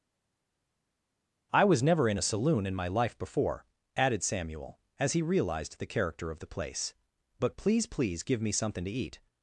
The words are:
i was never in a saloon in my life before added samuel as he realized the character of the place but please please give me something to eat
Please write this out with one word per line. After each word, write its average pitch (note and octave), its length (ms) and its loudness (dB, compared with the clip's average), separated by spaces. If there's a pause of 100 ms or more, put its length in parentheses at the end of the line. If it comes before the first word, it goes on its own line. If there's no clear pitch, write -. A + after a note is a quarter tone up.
(1500)
i E3 120 6
was D#3 180 6
never D3+ 260 4
in G#2 80 2
a F#2 60 -2
saloon A2 460 0
in F#2+ 80 -2
my F2+ 140 -2
life G#2+ 280 -2
before - 480 -2 (320)
added B2+ 260 2
samuel D#2 560 -6 (200)
as C3+ 140 0
he E3+ 100 0
realized G2+ 560 -2
the G2 80 -6
character E2+ 440 -2
of D#2 100 -10
the F2+ 60 -12
place - 460 -8 (460)
but B2 180 -2
please A3 300 0
please F#2 360 -2
give A2+ 200 0
me G#2+ 100 0
something G2+ 320 -2
to G2 60 -4
eat A2+ 280 -6 (240)